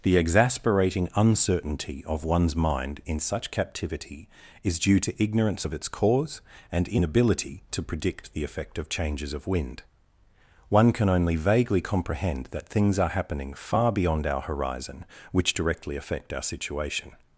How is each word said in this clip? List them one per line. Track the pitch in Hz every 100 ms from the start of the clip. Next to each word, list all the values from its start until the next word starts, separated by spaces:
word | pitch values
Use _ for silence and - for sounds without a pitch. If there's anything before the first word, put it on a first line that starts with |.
The | 98 90
exasperating | 85 90 123 - 120 98 95 92 90
uncertainty | - 110 107 - 90 76 73 - 67 -
of | 78
one's | 80 87 85
mind | 73 80 67 67 71
in | - 78
such | - 101 -
captivity | - 92 - 80 - - 71 90 - - -
is | 104 82
due | 98 98
to | - -
ignorance | 107 110 110 104
of | 76
its | 76 -
cause | - 104 127 156 - - - -
and | 87 87
inability | 98 85 92 120 90 69 69 -
to | -
predict | 80 78 92 - -
the | -
effect | 73 - 71 -
of | 78
changes | - 78 71 73
of | 73 95
wind. | 92 65 62 - _ _ _ _ _ _ - -
One | 104 117
can | - 101
only | 90 85
vaguely | 82 82 113 120 98
comprehend | - 95 - 71 95 67 64
that | 76 -
things | 110 104 95
are | 85
happening | 92 87 76 67
far | 71 - 110 120
beyond | 101 85 78
our | 76 69
horizon | - 71 67 64 65 - - - -
which | 92 90
directly | - 82 - - 71
affect | - 78 -
our | 67
situation. | - - - 73 73 - - - _